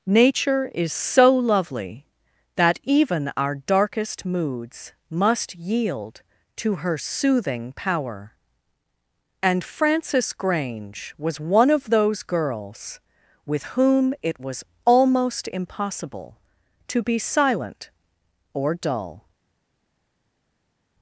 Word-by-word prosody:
Nature 260 Hz, +5 st, +4 dB
is 170 Hz, -2 st, -2 dB
so 255 Hz, -, +6 dB
lovely 165 Hz, -, -1 dB, 0.5 s
that 170 Hz, -1 st, +4 dB
even 260 Hz, -, +2 dB
our 140 Hz, +1 st, 0 dB
darkest 200 Hz, +9 st, -1 dB
moods 140 Hz, -10 st, -5 dB, 0.2 s
must 205 Hz, +9 st, +1 dB
yield 175 Hz, -, -4 dB, 0.3 s
to 220 Hz, -3 st, -2 dB
her 175 Hz, -3 st, -3 dB
soothing 145 Hz, -, -1 dB
power. 125 Hz, -, -5 dB, 1.1 s
And 180 Hz, -1 st, +2 dB
Frances 305 Hz, -5 st, 0 dB
Grange 125 Hz, -, -4 dB
was 160 Hz, +1 st, -4 dB
one 205 Hz, -, +5 dB
of 285 Hz, -7 st, +1 dB
those 215 Hz, -2 st, +2 dB
girls 125 Hz, -, -5 dB, 0.5 s
with 150 Hz, -1 st, -3 dB
whom 265 Hz, +1 st, +2 dB
it 165 Hz, -5 st, -4 dB
was 130 Hz, -1 st, -7 dB, 0.2 s
almost 255 Hz, 0 st, +4 dB
impossible 190 Hz, +2 st, -7 dB, 0.5 s
to 240 Hz, -, -1 dB
be 230 Hz, +1 st, -1 dB
silent 265 Hz, -, 0 dB, 0.6 s
or 145 Hz, +3 st, -1 dB
dull. 125 Hz, -, -6 dB
185 Hz, 95 wpm, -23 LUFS, -, 1.1 s, so